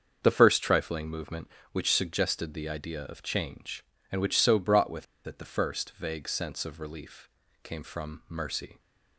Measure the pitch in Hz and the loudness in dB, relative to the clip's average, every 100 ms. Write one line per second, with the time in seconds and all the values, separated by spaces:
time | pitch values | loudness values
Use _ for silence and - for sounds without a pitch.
0 | _ _ 117 - 113 - - 87 - 80 | _ _ 4 8 8 8 2 2 2 -6
1 | 78 80 78 82 80 - - 95 - - | -4 -6 -6 -8 -8 -18 -6 -2 0 0
2 | 90 - 92 - 82 78 76 78 82 78 | 0 0 0 0 -4 -4 -4 -6 -6 -6
3 | 73 - - 101 78 - - - _ _ | -8 -10 -4 -2 -2 -8 -12 -14 _ _
4 | _ 95 95 - - 110 92 104 - 78 | _ -2 2 4 4 4 6 4 4 -4
5 | - _ - - 78 - 80 - - - | -12 _ -16 -14 -8 -2 -2 -2 -10 -6
6 | 85 80 73 - 82 76 82 76 78 78 | -6 -6 -6 -6 -6 -6 -8 -8 -8 -8
7 | 71 - - _ _ _ - 80 76 85 | -12 -18 -20 _ _ _ -10 -10 -8 -8
8 | 78 80 - 80 76 - - - _ _ | -8 -10 -10 -6 -4 -6 -8 -18 _ _
9 | _ | _